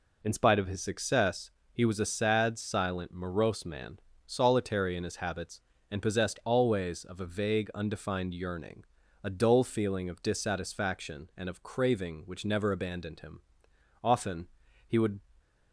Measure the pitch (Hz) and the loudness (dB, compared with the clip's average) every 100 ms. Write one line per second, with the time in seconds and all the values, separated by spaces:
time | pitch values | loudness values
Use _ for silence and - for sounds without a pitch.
0 | _ _ 107 110 117 104 95 98 - 90 | _ _ -4 4 6 6 2 -4 -6 -6
1 | - 131 98 - - _ _ - 117 104 | 0 2 2 0 -14 _ _ 0 2 2
2 | 101 - 110 113 113 113 - 107 92 90 | -2 0 2 4 2 -2 -4 -2 0 -2
3 | 87 90 90 95 113 104 90 71 58 - | -6 -8 -2 2 2 0 -8 -8 -10 -14
4 | - - - - 123 127 - 104 92 90 | -20 -20 -12 2 4 4 2 0 2 0
5 | 87 - 87 82 85 - _ _ _ 104 | -4 -6 -6 -6 -10 -14 _ _ _ -2
6 | 110 107 107 - - 123 123 104 90 85 | 0 2 0 -2 2 4 4 2 0 -6
7 | - 92 90 87 104 110 104 104 104 104 | -10 -10 -8 -2 0 0 0 -2 -2 -2
8 | - 95 92 87 90 85 73 - - _ | -2 -2 -2 -4 -6 -6 -10 -16 -20 _
9 | _ _ 104 90 113 123 123 - 101 95 | _ _ -8 2 6 6 6 -2 -2 -2
10 | 90 82 110 95 110 95 92 - 98 92 | -4 -4 -2 -2 -2 -4 -6 -4 -4 -4
11 | - 73 87 - 92 92 - - 127 110 | -8 -12 -14 -10 -10 -10 -10 0 2 2
12 | 87 80 98 113 104 107 101 92 90 90 | -2 -8 -12 -6 0 2 2 0 -4 -6
13 | 82 80 78 85 _ _ _ _ _ _ | -8 -12 -16 -16 _ _ _ _ _ _
14 | 113 120 104 85 87 - - _ _ 117 | 2 2 2 -6 -10 -18 -20 _ _ 2
15 | 110 101 _ - _ _ _ | 2 0 _ -20 _ _ _